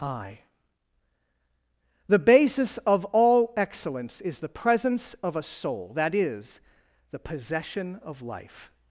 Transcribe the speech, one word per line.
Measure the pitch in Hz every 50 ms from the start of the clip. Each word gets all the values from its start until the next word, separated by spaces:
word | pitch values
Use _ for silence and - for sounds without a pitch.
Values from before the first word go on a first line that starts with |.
(i). | 143 139 131 117 98 98 107 - _ _ _ _ _ _ _ _ _ _ _ _ _ _ _ _ _ _ _ _ _ _ _ _ _ _ _ _ _ _ _ _ _
The | - 202 196
basis | 143 233 240 277 302 254 - 277 262 214 - -
of | - 214 202 196 175
all | - - 220 233 240 240 240 233 226 -
excellence | 214 196 - - - - 170 135 127 120 117 - -
is | 196 180 147 -
the | 160 147
presence | _ - - 233 233 226 - 254 247 240 - - -
of | _ - 180 151
a | 160 -
soul, | - - - - 151 127 101 90 92 117
that | 156 156 165 175
is, | 208 190 147 113 101 107 - - - _ _ _ _ _ _ _ _ _ _
the | - 131
possession | _ - 165 139 117 120 160 160 151 - - 202 185 180 180 -
of | - 165 147 131 123
life. | 117 107 92 92 98 - - - _ _ _ _ _